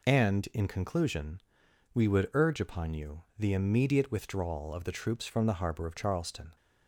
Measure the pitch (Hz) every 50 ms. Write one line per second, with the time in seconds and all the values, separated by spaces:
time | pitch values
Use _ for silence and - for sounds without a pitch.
0 | _ 123 139 135 117 101 98 98 95 - - 113 101 95 - 98 90 - - 170
1 | 170 131 - 78 73 76 82 92 _ _ _ _ _ _ _ _ _ _ _ 123
2 | 113 104 98 98 92 - - 139 156 165 151 - 98 - - 87 82 80 80 78
3 | 76 73 73 80 - _ _ - 107 101 98 95 98 98 104 120 135 135 139 139
4 | 135 - 113 101 - - - 98 87 85 82 73 73 76 76 87 85 90 - -
5 | - 107 - - - - - 113 113 110 101 85 92 85 80 - 82 82 80 -
6 | - 104 98 87 85 - - - 71 78 - _ _ _ _ _ _